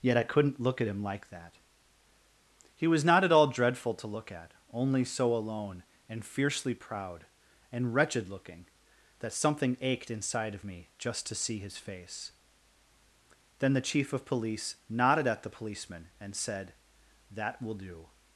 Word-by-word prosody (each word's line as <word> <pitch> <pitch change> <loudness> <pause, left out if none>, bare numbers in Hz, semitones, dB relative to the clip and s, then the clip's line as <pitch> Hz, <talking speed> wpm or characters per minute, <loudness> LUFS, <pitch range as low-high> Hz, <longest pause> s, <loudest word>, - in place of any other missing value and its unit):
Yet 125 -1 +4
I 120 - +5
couldn't 145 0 +3
look 130 +1 +1
at 115 - +2
him 100 -1 -4
like 100 0 -7
that. 85 -1 -17 1.2
He 165 - 0
was 165 -2 +5
not 170 +2 +9
at 190 - +5
all 155 -2 +10
dreadful 120 -2 +1
to - - -10
look 110 +1 -9
at, 80 0 -14 0.2
only 130 +2 +2
so 125 -1 +1
alone 105 -5 -5 0.3
and 110 -1 -9
fiercely 140 -2 0
proud 95 -8 -10 0.5
and 120 -1 -2
wretched 135 - +2
looking 90 -3 -15 0.5
that - - -7
something 145 -4 +2
ached 130 -2 -2
inside 110 -1 -3
of 100 - -15
me 90 -3 -13
just - - -4
to - - -5
see 110 -2 -1
his 100 -1 -11
face. 90 -4 -11 1.3
Then 135 0 +4
the 130 - +3
Chief 140 +1 0
of 135 -1 -3
Police 110 -5 -3
nodded 125 +6 +5
at 110 -3 0
the - - -8
policeman 100 -6 -10
and 100 -1 -12
said, 95 -3 -4 0.6
"That - - -6
will 110 -2 -6
do." 90 -5 -14
115 Hz, 165 wpm, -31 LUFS, 100-130 Hz, 1.3 s, all